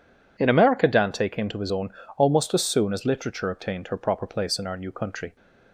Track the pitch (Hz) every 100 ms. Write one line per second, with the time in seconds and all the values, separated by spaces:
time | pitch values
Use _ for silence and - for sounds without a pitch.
0 | _ _ _ _ 131 127 247 262 147 120
1 | 101 - 101 - 104 104 98 95 98 -
2 | - - 143 151 - 175 - 131 101 98
3 | 131 135 117 - 95 92 - 92 87 95
4 | - 95 98 - 92 - 95 92 92 -
5 | 104 - 87 _ _ _ _